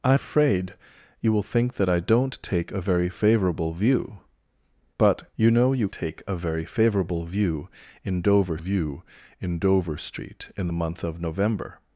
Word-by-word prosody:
I 135 0 +6
afraid 135 -10 +2 0.4
you 110 - +2
will 105 -1 +2
think 120 +4 0
that 95 -2 +1
I 90 -1 +3
don't 120 +9 +1
take 85 -3 -2
a 95 - -3
very 90 -1 +1
favorable 95 -5 +2
view; 110 +2 0 0.8
but - - +4
you 115 - +5
know 120 +3 +4
you 115 -7 0
take 80 -2 -6
a 95 - -2
very 80 -2 -3
favorable 95 -7 +1
view 85 -4 -2 0.4
in 90 -2 -2
Dover 95 -4 +3
view 85 -4 -3 0.4
in 85 -2 -3
Dover 90 -5 +1
Street - - -8
in 95 -3 -3
the 85 -1 -3
month 85 +1 -4
of 85 0 -4
November. 100 +5 -2
95 Hz, 165 wpm, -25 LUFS, 85-110 Hz, 0.8 s, I